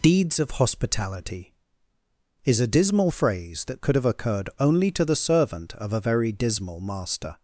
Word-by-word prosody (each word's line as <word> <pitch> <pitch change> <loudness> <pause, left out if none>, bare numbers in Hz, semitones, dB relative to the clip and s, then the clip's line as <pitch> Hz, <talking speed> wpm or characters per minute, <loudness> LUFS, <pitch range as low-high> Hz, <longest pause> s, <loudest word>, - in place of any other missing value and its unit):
'Deeds 165 0 +5
of 150 -4 -1
hospitality' 95 -5 -2 0.9
is 125 -3 +3
a 125 - +3
dismal 185 - +3
phrase 90 - -2
that 130 +1 -10
could 140 - +1
have 130 -2 +2
occurred 110 -4 -1
only 165 +8 +3
to 175 - 0
the 155 -3 +1
servant 130 - +1
of 105 -3 -9
a 110 - 0
very 115 +1 0
dismal 100 -6 -3
master. 95 -1 -6
115 Hz, 160 wpm, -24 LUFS, 100-155 Hz, 0.9 s, Deeds